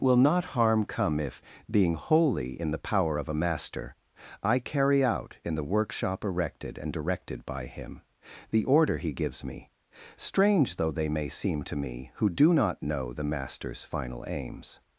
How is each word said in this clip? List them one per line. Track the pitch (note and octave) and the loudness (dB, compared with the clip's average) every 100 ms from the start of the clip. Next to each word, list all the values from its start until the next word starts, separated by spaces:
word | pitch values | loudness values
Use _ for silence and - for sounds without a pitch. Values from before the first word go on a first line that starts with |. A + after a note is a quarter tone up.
Will | C3 B2 | 6 6
not | C3+ F3+ | 6 4
harm | - B2+ A2+ A2 | 0 2 4 4
come | G#2+ - F#2+ D2+ | 0 0 0 2
if, | C#2+ - - - - | -2 -6 -20 -20 0
being | G#2+ F2+ | 4 4
wholly | D#2+ - D#3 D#3+ E2+ B1+ - | 2 2 4 4 0 -4 -4
in | D#2+ | -2
the | D#2 | -2
power | - G#2 E2 D2+ | 0 2 2 0
of | D2 | -2
a | |
master, | D2+ F2 D#2+ - - A#1+ - _ _ - - | 0 0 -2 -4 -8 -10 -14 _ _ -20 -4
I | G2+ B2+ | 0 0
carry | - C#3+ C#3 C#3 | 0 0 2 4
out, | C3 E2 A#1 - | 2 0 -6 -10
in | - D#2 | -4 -4
the | |
workshop | D2 G#2 G#2+ - G#2 F#2+ | 0 0 0 -2 -2 -2
erected | G#2 F2 D#2+ _ C2 G#1+ | -2 -2 -2 _ -10 -6
and | D#2 | -4
directed | D2+ D2+ F2+ - B1 | -2 -2 -4 -4 -8
by | - C2+ B1+ | -6 -8 -8
him, | - A#1+ - _ _ - - - | -10 -10 -12 _ _ -20 -20 -2
the | A2+ | 0
order | - D3 C#3+ D2+ | 4 4 4 0
he | D#2+ | -2
gives | C#2 D2+ B1+ | -2 -4 -4
me, | C2+ A1 - _ _ - - - | -8 -8 -14 _ _ -20 -20 -12
strange | - - G3+ G3+ B2+ - | -4 2 4 4 2 0
though | D#2+ | -2
they | D2+ D#2 | 0 0
may | D2+ C#2+ | 0 -2
seem | - G2 D2+ | -2 -2 -2
to | C#2+ D2+ | -2 -4
me | C#2 A#1+ B1 - | -4 -6 -12 -2
who | G#2 | -2
do | E2+ D#3 | 4 4
not | D#3+ G2+ - | 4 2 0
know | D2 D2 B1 | -2 -2 -2
the | C2 | -4
Master's | D2 D2+ C2 - B1+ A#1 | -2 -2 -4 -6 -8 -8
final | - D2+ B1+ B1 A1+ | -6 -6 -6 -8 -6
aims? | E2 B1 - - - _ | -6 -6 -10 -14 -18 _